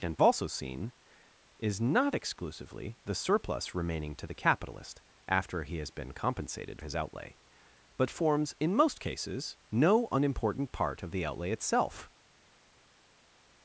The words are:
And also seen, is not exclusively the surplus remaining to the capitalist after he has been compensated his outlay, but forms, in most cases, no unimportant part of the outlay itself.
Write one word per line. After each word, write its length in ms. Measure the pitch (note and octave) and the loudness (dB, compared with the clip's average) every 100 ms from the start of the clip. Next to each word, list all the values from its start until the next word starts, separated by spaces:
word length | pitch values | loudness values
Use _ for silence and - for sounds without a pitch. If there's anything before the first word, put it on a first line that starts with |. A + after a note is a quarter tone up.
And 160 | F2 D#2+ | -4 4
also 260 | F#3+ - D#2+ | 4 6 -2
seen, 440 | - C2 C2 A2 - - - - _ _ - | -4 -6 -6 -8 -10 -20 -20 -20 _ _ -4
is 220 | A2 G2+ | -2 2
not 340 | A#2 F#3+ C#4+ | 2 4 2
exclusively 840 | - - - E2+ - C2 G#1+ D2 A#2 - | -2 -4 -6 -8 -8 -12 -10 -10 -8 -6
the 100 | G2 | -2
surplus 580 | - G#3+ - C#2 - | 2 0 0 -4 -2
remaining 420 | F2+ E2+ D#2+ D2+ D2 | -2 0 0 -4 -8
to 100 | E2 | -10
the 60 | |
capitalist 680 | - E3+ D3 - G#1 - - _ - - | 0 2 2 -2 -10 -14 -18 _ -18 0
after 360 | F#2+ - F2 | 0 0 -4
he 140 | D2 D#2+ | -4 -4
has 120 | D2 | -6
been 220 | - C2 | -8 -10
compensated 720 | - A#2+ B2+ D2 - G1+ G1+ | -2 -2 -2 -6 -8 -10 -10
his 160 | D2 D#2 | -6 -4
outlay, 400 | D#2 - G1+ - - - - - _ - | -4 -8 -12 -16 -20 -20 -20 -20 _ 0
but 140 | C3 | 0
forms, 440 | - D#3+ D3 D3+ - | 4 4 4 2 0
in 140 | D#3+ | 2
most 260 | G#3 D#4 - | 4 4 2
cases, 560 | - C2 F2 G2+ - - _ | -6 -4 -4 -6 -6 -12 _
no 380 | A2 D#3+ A3+ A#3+ | 4 6 6 4
unimportant 600 | C3+ C#3+ C3+ A2 G#2+ C#3 | 2 2 2 0 0 -4
part 300 | - D#2 C2+ | 0 -2 0
of 100 | F2 | -4
the 120 | F#2 | -2
outlay 280 | D2+ A#1+ F2 | -2 -2 -2
itself. 580 | A2 - A#3+ - - - _ _ _ _ _ _ _ _ _ _ _ _ _ _ _ | -2 0 2 0 -4 -16 _ _ _ _ _ _ _ _ _ _ _ _ _ _ _